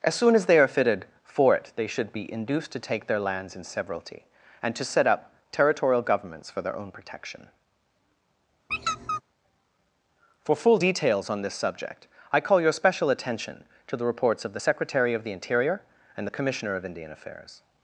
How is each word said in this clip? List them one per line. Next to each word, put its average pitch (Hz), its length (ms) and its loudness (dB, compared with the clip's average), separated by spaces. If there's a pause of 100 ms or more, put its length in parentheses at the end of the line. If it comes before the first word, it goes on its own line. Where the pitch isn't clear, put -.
As 160 120 2
soon 233 180 4
as 208 120 4
they 170 120 6
are 143 100 8
fitted 117 380 0 (180)
for 127 320 4
it - 200 -8
they 110 120 -2
should 107 240 -4
be 104 200 -8
induced 123 400 -6
to 131 80 -8
take 113 260 -6
their 107 140 -2
lands 95 360 -6
in 92 80 -12
severalty - 600 -8 (380)
and 117 140 -4
to 135 100 -6
set 139 220 2
up 107 200 2 (240)
Territorial 143 500 2
governments 98 480 -4
for - 120 -8
their 92 160 -6
own 98 140 -10
protection. - 560 -16 (3000)
For 151 100 2
full 226 240 4
details 143 540 2
on 104 120 -2
this 98 120 -4
subject - 540 -6 (240)
I 147 80 4
call 190 200 4
your 160 120 4
special 180 380 2
attention 117 540 -4 (220)
to - 100 -6
the 120 100 -4
reports 117 380 2
of 101 80 -8
the 104 80 -8
Secretary 135 560 0
of 110 100 -4
the 110 80 -6
Interior 127 500 -2 (340)
and 104 100 -6
the 101 60 -4
Commissioner 120 460 -4
of 90 80 -6
Indian 82 260 -10
Affairs. - 540 -16 (200)